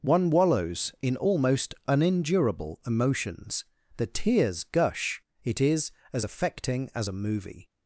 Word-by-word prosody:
One 170 +4 +4
wallows 150 - +3
in 130 -1 0
almost 135 -6 +2
unendurable 160 - +2
emotions. 120 +3 -1 0.3
The - - -1
tears 120 - +1
gush. - - 0 0.2
It 120 +3 -2
is 155 +2 +2 0.2
as 125 -5 -2
affecting 130 0 -3
as 110 -4 -2
a 100 - -5
movie. 105 +1 -6
135 Hz, 120 wpm, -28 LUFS, 110-170 Hz, 0.3 s, One